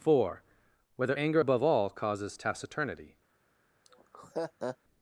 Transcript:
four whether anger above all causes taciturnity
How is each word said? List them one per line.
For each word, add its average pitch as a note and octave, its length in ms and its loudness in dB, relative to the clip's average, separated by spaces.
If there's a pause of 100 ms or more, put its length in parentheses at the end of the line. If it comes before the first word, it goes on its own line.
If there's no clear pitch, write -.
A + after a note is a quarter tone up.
four A#2+ 400 4 (540)
whether B2+ 200 0
anger D#3 260 2
above C3 260 2
all B2+ 260 2
causes G#2 480 -6
taciturnity G#2 760 -8 (1900)